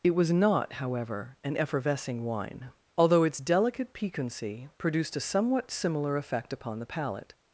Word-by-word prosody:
It 175 -1 +5
was 170 -1 +4
not, 200 +3 +4
however, 125 -2 -5
an 145 +1 -3
effervescing 140 -5 -1
wine, 115 +3 -6 0.3
although 170 0 +8
its 160 -3 +1
delicate 230 - +2
piquancy 125 - -6
produced 160 -2 0
a - - -2
somewhat 245 +5 +1
similar 145 -6 0
effect 135 -2 -4
upon 115 -4 -8
the 115 - -7
palate. - - -6
145 Hz, 150 wpm, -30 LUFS, 125-175 Hz, 0.3 s, although